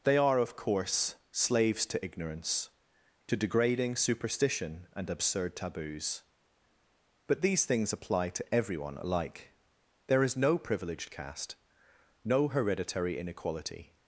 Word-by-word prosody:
They 140 Hz, +1 st, +6 dB
are, 140 Hz, -2 st, +5 dB
of 120 Hz, -, 0 dB
course, 95 Hz, -3 st, +1 dB, 0.2 s
slaves 110 Hz, -3 st, +4 dB
to -, -, -3 dB
ignorance, 80 Hz, 0 st, -2 dB, 0.6 s
to -, -, +1 dB
degrading 120 Hz, +3 st, +1 dB
superstition 115 Hz, -, +1 dB
and -, -, -7 dB
absurd 90 Hz, -4 st, +1 dB
taboos; 75 Hz, -1 st, -4 dB, 1.0 s
but -, -, +1 dB
these 185 Hz, -1 st, +5 dB
things 110 Hz, -5 st, +1 dB
apply 90 Hz, -1 st, -1 dB
to -, -, -3 dB
everyone 75 Hz, -11 st, -1 dB
alike, 90 Hz, +1 st, -4 dB, 0.6 s
there 130 Hz, 0 st, +5 dB
is 130 Hz, 0 st, +1 dB
no 140 Hz, +6 st, +4 dB
privileged 85 Hz, -, -5 dB
caste, -, -, -8 dB, 0.7 s
no 130 Hz, +6 st, +3 dB
hereditary 95 Hz, -9 st, -1 dB
inequality. 85 Hz, -1 st, -7 dB
110 Hz, 120 wpm, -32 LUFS, 90-130 Hz, 1.0 s, They